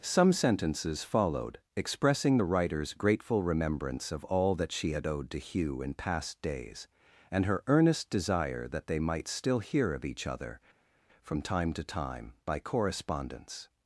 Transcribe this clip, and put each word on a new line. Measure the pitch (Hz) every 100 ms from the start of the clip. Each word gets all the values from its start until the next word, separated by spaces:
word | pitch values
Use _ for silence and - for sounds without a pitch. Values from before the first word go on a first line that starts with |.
Some | - - 180
sentences | 175 135 101 82 76 82 76
followed, | - 110 92 69 58 - _
expressing | - - - 139 139 143 131
the |
writer's | 87 90 87 78 73
grateful | - 104 104 - 110
remembrance | 87 80 80 76 69 65 -
of | 78
all | - 92 95
that | 87 82
she | - 85
had | 76
owed | 78 73 67
to | 76
Hugh | - 95 78 65
in | 67
past | 69 - 82 - -
days, | 82 67 55 52 - _ _ - _
and | 95 95
her | 95 -
earnest | 151 165 156 -
desire | 104 82 90 73 62 62
that | 76 -
they | 80
might | 80 82 -
still | - 131 123
hear | - 151 107
of | 69
each | 69 62 -
other, | 62 62 57 _ _ _ _ _ _
from | - 78
time | - 90 85
to | 78
time, | 78 - 67 62 57 - -
by | 76
correspondence. | - 127 101 - - 78 65 64 - - - _